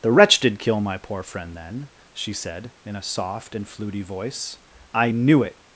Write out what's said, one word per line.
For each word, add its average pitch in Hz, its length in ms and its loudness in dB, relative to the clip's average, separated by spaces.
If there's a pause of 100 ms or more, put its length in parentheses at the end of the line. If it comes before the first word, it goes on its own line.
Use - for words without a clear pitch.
"The 113 100 4
wretch 180 280 8
did 113 180 2
kill 107 240 0
my 98 160 -2
poor 95 240 -10
friend, 85 340 -12
then," 95 340 -12 (220)
she - 220 -8
said 101 380 -10 (140)
in 104 100 -8
a 98 80 -8
soft 98 500 -6
and 104 140 -6
fluty 104 340 -8
voice. 95 560 -8 (380)
"I 117 160 4
knew 123 340 6
it!" 98 160 -4 (180)